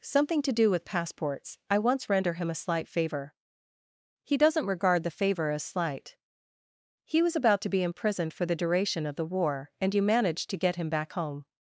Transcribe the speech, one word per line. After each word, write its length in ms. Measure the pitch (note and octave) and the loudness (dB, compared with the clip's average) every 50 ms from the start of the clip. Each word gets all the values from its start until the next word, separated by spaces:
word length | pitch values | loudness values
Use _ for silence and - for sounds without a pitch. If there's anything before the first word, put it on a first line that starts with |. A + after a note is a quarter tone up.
Something 400 | - - - C#4+ D4 - E4 D4+ | -14 0 2 2 2 2 0 0
to 100 | C#4 C#4 | 0 0
do 200 | A3+ A3+ A3+ G#3+ | 2 4 4 4
with 120 | F#3 E3+ _ | 4 0 _
passports" 760 | - - F3 E3+ - - - E3 D3 C#3 - _ - - _ _ _ | -4 -4 -4 -4 -4 -6 -4 -4 -4 -4 -4 _ -16 -18 _ _ _
"I 80 | G3+ | -2
once 320 | G#3 G#3+ A#3+ C4+ C4 - - | 2 2 0 0 0 0 0
render 240 | G3+ F#3+ F#3 F3+ E3 | 0 2 2 0 -2
him 160 | E3+ E3+ E3 | -2 -4 -4
a 60 | D#3+ | -4
slight 320 | - - - E3+ E3 - | -4 -4 -2 -2 -2 -4
favor." 480 | - - F3 E3 D#3+ D#3+ C#3+ C#3 C#3+ _ _ _ _ _ _ _ _ _ _ _ _ _ _ _ _ _ _ _ | -2 -2 -2 -2 0 -2 -6 -6 -8 _ _ _ _ _ _ _ _ _ _ _ _ _ _ _ _ _ _ _
"He 120 | - C#4+ | -2 2
doesn't 300 | B3 D4+ D#4+ D#4 E4 G3 | 4 4 4 4 2 -2
regard 380 | G3 F#3+ E3+ - F#3 F3+ F3 E3 | -2 -2 0 2 2 2 2 0
the 80 | E3+ | -2
favor 400 | - - G3+ G3 G3 F3 D#3+ D3+ | -2 0 0 0 0 0 0 0
as 120 | D3+ D3+ - | -2 -2 -4
'slight.' 540 | - - F#3 E3+ D#3 C#3 - _ - - _ _ _ _ _ _ _ _ _ _ _ _ _ _ _ _ _ _ | -6 -4 -2 -2 -2 -4 -6 _ -16 -20 _ _ _ _ _ _ _ _ _ _ _ _ _ _ _ _ _ _
He 160 | _ - D#4+ | _ 2 2
was 140 | E4+ F4 - | 2 2 2
about 260 | D#4+ A#3 A3+ G#3 F3 | 2 4 4 2 2
to 80 | - F#3+ | 0 -2
be 140 | F3 F#3 F3+ | 0 0 0
imprisoned 500 | F3 F3 - - G#3+ G3+ - E3 D#3+ - | -2 -4 -2 -2 -2 -2 0 -4 -4 -2
for 140 | - F3+ | -4 -2
the 80 | E3 F3 | -2 0
duration 500 | D#3 F3 E3 F3 F3+ G3+ - - E3+ D#3 | 0 0 0 2 0 0 0 -2 -4 -4
of 100 | D3+ C#3+ | -4 -4
the 100 | - D#3+ | -4 -4
war 460 | D#3+ F3+ F#3+ F3+ D3+ C#3+ C3+ C#3 - _ _ | -2 0 0 0 0 0 -4 -8 -12 _ _
and 140 | F#3+ F#3+ G3 | -2 0 2
you 80 | G3+ | 2
managed 480 | G3 G3+ G#3+ A#3+ A3+ F3+ D#3 - - - | 2 4 2 2 2 0 -2 -2 -6 -6
to 80 | - | -4
get 180 | E3 - F3+ F3 | 0 0 -2 0
him 140 | F3 E3 D#3 | -2 -4 -2
back 240 | D#3 D3+ D#3 _ | -2 -2 -4 _
home." 360 | - F#3 E3 D3+ C#3+ C#3+ C#3+ _ _ _ | -4 -4 -4 -4 -6 -8 -12 _ _ _